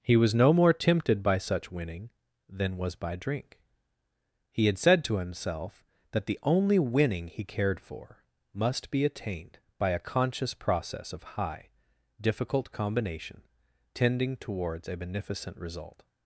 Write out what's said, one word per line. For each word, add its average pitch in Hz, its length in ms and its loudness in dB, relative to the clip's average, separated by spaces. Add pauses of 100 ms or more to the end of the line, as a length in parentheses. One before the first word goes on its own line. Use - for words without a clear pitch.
He 117 160 4
was 113 160 6
no 120 200 8
more 175 200 6
tempted 160 480 2
by 98 160 2
such - 340 -4
winning 87 400 -8 (380)
than 95 280 -2
was 90 180 -2
by 85 200 -4
drink. - 460 -8 (880)
He 110 140 2
had 104 120 4
said 175 280 6
to 110 120 0
himself 90 680 -6 (260)
that 110 140 -2
the - 180 -2
only 196 360 4
winning 120 480 0
he - 160 -8
cared 98 360 -2
for - 440 -16 (300)
must 113 380 -4
be 143 140 0
attained - 540 -8 (180)
by 95 140 2
a 87 80 0
conscious 127 540 -2
process - 600 -4
of 90 100 -12
high, - 460 -8 (500)
difficult 110 520 -2
combination 104 720 -4 (500)
tending 127 440 0
towards 87 500 -4
a 92 100 -6
beneficent 92 600 -6
result. 85 460 -10 (220)